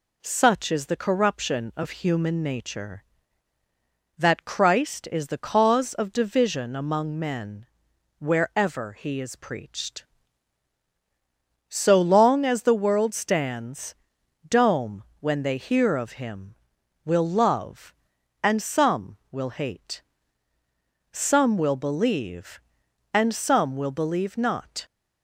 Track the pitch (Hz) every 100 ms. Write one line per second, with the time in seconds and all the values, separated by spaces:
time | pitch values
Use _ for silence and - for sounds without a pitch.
0 | _ _ - - 254 196 - 156 139 170
1 | - 185 208 - - 131 113 - 127 -
2 | 180 165 165 165 151 127 - 110 104 98
3 | _ _ _ _ _ _ _ _ _ _
4 | _ - 170 165 - - 185 196 302 -
5 | - 165 147 147 - 214 220 240 254 -
6 | 202 240 214 262 233 151 120 135 147 156
7 | 156 151 156 131 101 104 113 _ _ _
8 | _ _ 147 160 165 214 196 135 107 101
9 | 147 135 131 - - 110 - - - -
10 | _ _ _ _ _ _ _ _ _ _
11 | _ _ _ _ _ _ _ - - 196
12 | 175 196 226 277 277 240 - 226 202 208
13 | 220 - - 175 135 120 117 135 - -
14 | _ _ _ _ 156 233 240 156 113 101
15 | - _ 147 147 139 131 - 254 240 139
16 | 117 - 120 101 95 - _ _ _ _
17 | 151 170 165 190 226 127 - - - _
18 | _ _ _ _ 208 214 - - 277 143
19 | 98 110 _ 135 131 - 139 90 - -
20 | _ _ _ _ _ _ _ _ _ _
21 | _ - - 277 262 202 151 135 143 147
22 | 240 175 101 87 - - _ _ _ _
23 | _ 208 226 214 - 254 147 135 139 139
24 | 160 175 196 - 233 151 - - - _
25 | _ _